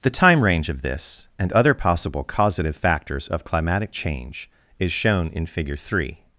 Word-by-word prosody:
The 130 - +4
time 170 +2 +7
range 85 -7 +2
of 70 -6 -6
this - - -3
and 90 -2 -2
other - - +6
possible 85 -2 -1
causative 90 -7 0
factors 70 -2 -1
of - - -5
climatic 90 +6 -2
change 70 -7 -7 0.3
is 90 -3 -1
shown 95 -3 +2
in 80 - -4
Figure 80 -4 -6
three. - - -4
85 Hz, 170 wpm, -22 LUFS, 80-100 Hz, 0.3 s, time